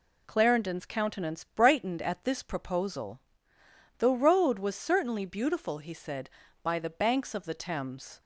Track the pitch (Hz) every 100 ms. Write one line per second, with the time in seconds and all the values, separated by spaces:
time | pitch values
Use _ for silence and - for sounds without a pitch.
0 | _ _ - 220 233 240 190 180 - 226
1 | 214 208 165 160 - - 240 294 190 170
2 | - 180 - 269 - 185 - 180 196 147
3 | 104 120 _ _ _ _ _ - _ _
4 | 233 247 285 381 330 196 196 - - 381
5 | 247 220 190 196 269 339 - 151 151 160
6 | - 135 131 - - _ 165 170 165 165
7 | 214 262 - 202 165 160 - 156 131 131
8 | - -